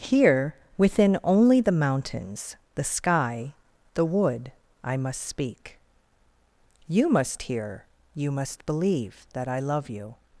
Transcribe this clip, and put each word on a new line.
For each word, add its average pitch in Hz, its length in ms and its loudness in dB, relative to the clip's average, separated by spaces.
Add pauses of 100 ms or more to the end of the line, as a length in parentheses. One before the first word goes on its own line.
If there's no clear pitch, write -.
Here, 156 520 4 (240)
within 196 440 4
only 240 380 6
the 214 100 2
mountains, 143 840 -4 (180)
the 147 100 -6
sky, 131 680 -2 (400)
the 165 100 0
wood, 156 480 0 (320)
I 127 140 -4
must 131 240 -6
speak. - 560 -8 (1080)
You 220 200 2
must 160 360 0
hear 107 420 -8 (280)
you 143 180 -4
must 139 340 -6
believe, 156 680 -2
that 127 140 -6
I 127 120 -4
love 143 300 -4
you! 107 260 -12 (240)